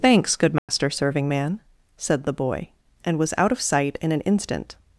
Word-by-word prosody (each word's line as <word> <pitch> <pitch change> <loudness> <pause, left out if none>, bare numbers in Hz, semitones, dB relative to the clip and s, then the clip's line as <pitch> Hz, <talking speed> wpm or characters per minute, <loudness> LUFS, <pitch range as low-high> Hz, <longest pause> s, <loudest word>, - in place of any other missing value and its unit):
"Thanks, 250 -7 +6
good 165 -1 +2
Master 145 -1 0
Serving 140 0 0
man," 145 +8 -1 0.4
said 150 -5 0
the 145 - -1
boy, 135 +6 -4 0.3
and 170 -2 0
was 160 0 0
out 195 +6 +4
of 255 - -1
sight 140 -1 +1
in 160 -1 -1
an 150 - 0
instant. 200 +1 -1
155 Hz, 195 wpm, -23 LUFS, 140-180 Hz, 0.4 s, Thanks